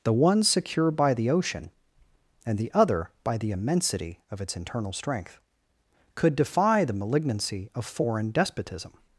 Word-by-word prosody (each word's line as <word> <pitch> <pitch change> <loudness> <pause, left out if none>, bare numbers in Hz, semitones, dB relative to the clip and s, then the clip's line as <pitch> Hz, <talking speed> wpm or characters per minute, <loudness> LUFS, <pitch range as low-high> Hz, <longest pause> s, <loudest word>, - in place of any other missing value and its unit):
The 115 - +2
one 180 - +5
secure 175 -5 +3
by 145 -3 +3
the 115 0 -1
ocean, 175 +4 -1 0.7
and 110 -3 -2
the 115 +2 -4
other 100 - +3
by 115 0 -1
the 110 -1 -4
immensity 105 - -1
of 105 -1 -9
its 95 -1 -5
internal 95 +3 -7
strength, 90 - -6 0.8
could 165 -3 +3
defy 190 +7 +3
the 115 - -4
malignancy 105 -2 -2
of 120 - -6
foreign 110 -1 -2
despotism. - - -3
115 Hz, 150 wpm, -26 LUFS, 105-165 Hz, 0.8 s, one